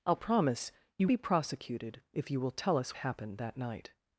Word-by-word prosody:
"I'll 175 - +6
promise 160 - +3 0.3
you 190 -2 +5
be 255 - +6
prosecuted 130 - -1
if 150 - -3
you 135 -2 +1
will 130 0 0
tell 165 +6 +2
us 125 -1 -1
happened 110 -6 -5
that 115 +2 -6
night." 120 -5 -6
130 Hz, 185 wpm, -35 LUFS, 120-170 Hz, 0.3 s, I'll